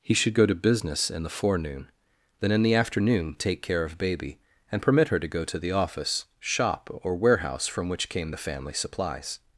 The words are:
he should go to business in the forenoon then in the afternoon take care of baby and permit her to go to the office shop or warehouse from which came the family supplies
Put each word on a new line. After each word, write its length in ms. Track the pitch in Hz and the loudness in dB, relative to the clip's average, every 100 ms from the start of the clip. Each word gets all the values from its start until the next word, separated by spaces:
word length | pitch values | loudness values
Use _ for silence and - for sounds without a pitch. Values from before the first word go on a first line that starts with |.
he 120 | - | 2
should 200 | 113 117 | 2 4
go 120 | 113 | 6
to 100 | 104 | 4
business 540 | 85 107 117 82 76 - | 4 2 2 0 -2 -4
in 140 | 85 | -4
the 60 | 80 | -6
forenoon 600 | - 104 92 78 67 67 _ _ _ _ _ | -2 0 0 -2 -8 -12 _ _ _ _ _
then 120 | 101 | 2
in 120 | 107 | 4
the 120 | 113 | 6
afternoon 600 | 113 117 - 104 110 80 76 | 4 2 2 2 2 0 -4
take 240 | 101 90 | -4 -4
care 220 | - 87 | -2 -2
of 140 | 80 82 | -2 -2
baby 420 | 95 87 71 - _ _ _ | -2 -2 -6 -12 _ _ _
and 100 | 104 | 0
permit 280 | - 139 156 | 4 4 4
her 100 | 85 | 0
to 80 | 80 | -2
go 180 | 85 | -4
to 140 | 80 87 | -4 -4
the 120 | 87 | -2
office 540 | 98 90 - - - - _ | 0 0 -4 -4 -6 -8 _
shop 500 | - - 117 - - - | -4 -2 0 -2 -8 -8
or 120 | 92 | -4
warehouse 520 | 87 120 107 78 67 - | 2 4 4 2 -4 -4
from 220 | - 87 | -4 -4
which 200 | 90 - | -4 -4
came 220 | 92 80 | -4 -6
the 80 | - | -6
family 360 | - 69 69 | -6 -6 -6
supplies 680 | - - - 90 67 - - _ | -6 -6 -4 -4 -4 -10 -12 _